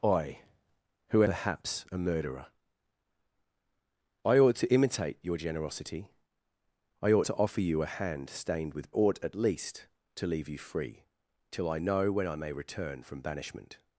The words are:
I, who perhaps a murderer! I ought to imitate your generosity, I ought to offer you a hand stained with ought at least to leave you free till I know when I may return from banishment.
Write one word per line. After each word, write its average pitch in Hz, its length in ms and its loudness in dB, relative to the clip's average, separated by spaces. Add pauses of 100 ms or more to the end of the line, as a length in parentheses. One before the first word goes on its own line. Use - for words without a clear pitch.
I, 80 360 2 (680)
who 110 140 6
perhaps - 680 -2
a 92 40 -6
murderer! 78 500 -2 (1800)
I 117 120 6
ought 131 200 8
to - 160 2
imitate 123 500 2
your 85 140 -2
generosity, 80 760 -6 (880)
I 104 120 4
ought 98 140 4
to - 100 -2
offer 104 260 0
you 80 200 2
a 76 60 0
hand 76 420 -6
stained 80 460 -4
with 73 180 -10
ought 104 340 2
at 82 120 -6
least 101 520 -4 (280)
to 98 100 -6
leave 80 220 -4
you 73 100 -8
free - 460 -8 (460)
till 85 200 -4
I 80 80 -2
know 98 340 0
when 98 160 -2
I 78 80 -4
may 76 160 -6
return 71 520 -8
from 69 180 -12
banishment. 71 560 -10 (200)